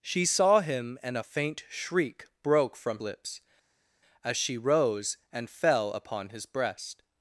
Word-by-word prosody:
She 180 -1 0
saw 195 +4 +7
him, 125 -7 -4
and 125 -1 -5
a 115 - -2
faint 150 +5 -4
shriek - - -2
broke 145 -3 +3
from 110 - -5
lips, 105 -2 -8 0.8
as - - -2
she 125 - 0
rose 115 -6 +2 0.2
and 120 -1 -7
fell 105 -1 +2
upon 100 -2 -7
his 110 -1 -10
breast. - - -4
125 Hz, 150 wpm, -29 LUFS, 110-150 Hz, 0.8 s, saw